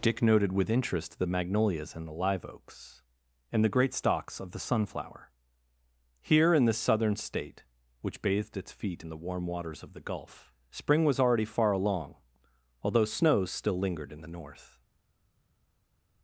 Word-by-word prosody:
Dick 115 0 +2
noted 110 -4 +5
with 95 +3 +1
interest 115 -8 -1
the 90 - 0
magnolias 90 -2 0
and 80 0 -8
the 80 - -11
live 95 +3 -1
oaks, - - -16 0.5
and 110 - +3
the 110 - +4
great 130 +3 +2
stalks - - -1
of 95 -2 -9
the - - -9
sunflower. 110 -4 -3 0.9
Here 160 - +5
in 135 -5 +6
this 115 -1 +2
Southern 110 -1 +2
state, - - -7 0.4
which - - -6
bathed 105 +2 -1
its 95 - -7
feet 90 -6 -6
in 80 - -11
the 80 - -9
warm 90 +2 -5
waters 85 -3 -6
of - - -16
the - - -12
Gulf, - - -10 0.2
spring 155 +2 +2
was 140 -3 +3
already 120 -4 +4
far 110 -1 +1
along, 95 -5 -1 0.7
although 115 -2 +3
snows 105 - +2
still 100 -3 -2
lingered 85 -7 -3
in 75 - -13
the 80 - -14
North. 75 -7 -14
100 Hz, 165 wpm, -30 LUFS, 85-110 Hz, 0.9 s, in